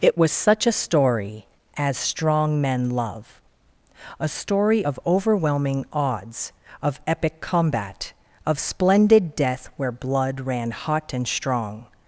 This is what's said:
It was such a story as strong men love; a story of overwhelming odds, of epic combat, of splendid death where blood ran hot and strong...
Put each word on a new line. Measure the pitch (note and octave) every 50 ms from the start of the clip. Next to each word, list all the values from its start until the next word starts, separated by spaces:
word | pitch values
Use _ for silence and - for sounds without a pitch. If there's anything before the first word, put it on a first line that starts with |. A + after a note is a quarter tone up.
It | - F#3 -
was | E3+ E3 D#3+
such | - - - G#3+ A3 - -
a | A#3+
story | A3 - - - F3 D3+ C#3 B2+ A#2+ A2 G2+ G2+ G#2+ A2 - _ _ _ _ _ _
as | - D3 C#3+ C3
strong | - - - - - D#3+ D#3 D3+ D#3 D3+ D3+ D3+ D3
men | C#3+ C3+ C3 B2+ B2 B2
love; | B2 B2 A#2 G#2+ - A2 G#2 - - _ _ _ _ _ _ _ _ _ _ _ _ - - - - _
a | D3+
story | D3+ - - - - G3+ G3 G#3 G#3+ A3+ A3+
of | F3 D3 C3 - _
overwhelming | D#3 F3 G3 F#3+ A3 G#3+ G3 D#3+ D3+ C#3+ C#3+ C#3+ C#3 C3+ C3+ C3 -
odds, | - D3 C#3+ C3+ A#2 F#2+ F#2+ A#2 A#2 - - - _ _ _ - - -
of | - D3 C3+ - -
epic | - E3 - - D#3 - -
combat, | - - - E3+ E3 D#3+ C3 A2 G2+ F#2+ - - - - - _ _ _ _ _ -
of | D#3 D#3 -
splendid | - - - - F#3+ F#3 G3 G#3 G#3+ G3+ A3 A3 F#3 D#3+ -
death | - C#3+ B2+ B2+ - - - _
where | - C#3 B2+
blood | A#2 - - C3 C3+ C3+ C3 C3 C3+ C3+
ran | B2+ C3 B2+ A#2+ A#2 A#2
hot | A2 - - - D3+ D#3 - -
and | - B2 B2
strong... | - - - - C#3 B2+ A#2+ A2+ G#2 G#2+ A2 A#2+ - _ _ _